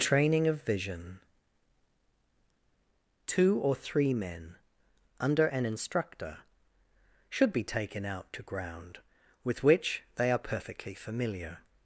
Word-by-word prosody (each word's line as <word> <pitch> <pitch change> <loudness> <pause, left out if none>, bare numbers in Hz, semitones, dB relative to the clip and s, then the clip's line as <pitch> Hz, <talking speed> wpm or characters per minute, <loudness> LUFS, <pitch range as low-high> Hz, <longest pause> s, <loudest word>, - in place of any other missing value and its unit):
Training 155 +3 +5
of 155 -1 +1
Vision. 95 -3 -4 2.1
Two 185 +3 +5
or 140 -1 +2
three 140 0 +1
men, 85 -5 -7 0.6
under 150 +5 +4
an 130 -4 -1
instructor, 110 -2 -4 0.9
should - - +3
be - - 0
taken 105 -2 -4
out 100 -2 -6
to - - -8
ground 90 -2 -9 0.5
with - - -3
which - - +5
they 125 +1 +2
are 125 - +3
perfectly 95 - -7
familiar. 100 -7 -6
110 Hz, 110 wpm, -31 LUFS, 90-140 Hz, 2.1 s, Training